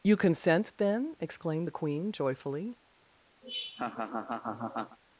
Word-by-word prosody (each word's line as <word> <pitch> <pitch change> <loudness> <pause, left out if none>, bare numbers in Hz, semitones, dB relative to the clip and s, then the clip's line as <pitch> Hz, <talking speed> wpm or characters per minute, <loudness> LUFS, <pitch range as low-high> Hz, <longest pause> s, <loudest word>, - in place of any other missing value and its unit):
"You 210 +1 +9
consent 175 0 +5
then?" 230 +9 +2
exclaimed 165 0 -2
the 160 - -3
queen, 160 +8 -1
joyfully. 140 - -2
175 Hz, 80 wpm, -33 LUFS, 155-210 Hz, -, You